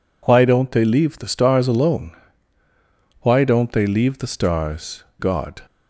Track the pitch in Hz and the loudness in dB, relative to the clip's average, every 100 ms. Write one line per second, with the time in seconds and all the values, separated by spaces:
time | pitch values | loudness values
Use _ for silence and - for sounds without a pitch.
0 | _ _ - 123 127 123 131 127 113 123 | _ _ 2 4 4 2 0 0 2 2
1 | 160 - 107 - 127 131 127 117 160 147 | 0 -4 -12 0 2 2 0 0 0 -2
2 | 78 - _ _ _ _ _ _ _ _ | -8 -20 _ _ _ _ _ _ _ _
3 | _ _ 123 127 131 117 120 113 101 101 | _ _ 0 2 2 0 0 -2 0 0
4 | 127 135 120 - 92 82 78 78 - - | -2 -4 -12 -4 -2 -2 -4 -8 -14 -18
5 | _ _ 95 87 - - - _ | _ _ -2 -2 -6 -16 -20 _